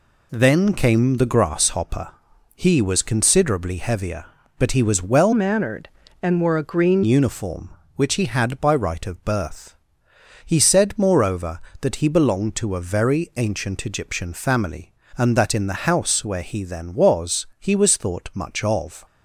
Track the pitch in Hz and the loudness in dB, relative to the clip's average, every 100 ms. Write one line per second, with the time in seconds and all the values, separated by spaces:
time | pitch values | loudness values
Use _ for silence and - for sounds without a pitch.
0 | _ _ _ 117 131 156 208 196 123 113 | _ _ _ 2 4 6 2 2 4 4
1 | 123 123 123 120 87 78 - - 85 - | 2 2 2 4 2 0 -2 -2 -6 -8
2 | - _ _ _ _ _ 180 165 95 92 | -10 _ _ _ _ _ 2 4 2 0
3 | - 110 - 185 175 95 90 92 - 113 | 0 0 4 2 2 -2 -4 -6 -4 -4
4 | 92 82 - _ _ _ 127 131 107 95 | -4 -8 -14 _ _ _ 0 2 2 0
5 | 90 131 196 233 190 214 135 101 - _ | 2 4 4 2 0 -2 -4 -8 -14 _
6 | _ _ 180 175 170 160 147 170 175 190 | _ _ 0 2 2 0 -2 2 4 4
7 | 110 135 127 - 95 78 - - _ - | 4 4 2 -2 -8 -8 -14 -20 _ -2
8 | 139 - 196 135 117 135 147 151 95 82 | -2 0 -2 0 -2 0 0 2 0 -4
9 | 104 87 - 104 78 - - _ _ _ | -8 -6 -4 -2 -4 -10 -20 _ _ _
10 | _ _ _ - - 160 - 185 202 208 | _ _ _ -20 -2 2 4 4 2 2
11 | 190 175 98 90 87 82 - - 135 - | 2 4 2 -2 -6 -10 -16 -6 -6 -2
12 | 151 170 135 95 107 - 110 92 87 104 | 0 2 2 0 -4 -4 -6 -6 -4 -2
13 | 117 147 170 - 110 98 101 95 107 98 | 0 -2 -4 -4 -4 -4 -6 -8 -8 -10
14 | - - 90 87 - 127 95 78 - _ | -10 -8 -8 -6 -2 -2 -2 -8 -18 _
15 | _ - 123 117 107 113 98 95 - 170 | _ -2 2 2 2 0 -2 -4 0 0
16 | - - 110 92 85 104 90 85 85 98 | 0 -4 -4 -6 -6 -8 -8 -10 -10 2
17 | 190 90 85 - - _ - 196 202 - | 2 2 -2 -6 -8 _ -2 2 2 2
18 | 101 87 - 101 85 - - 104 73 - | -2 -6 -8 -10 -8 -4 -2 -2 -4 -16
19 | - _ | -20 _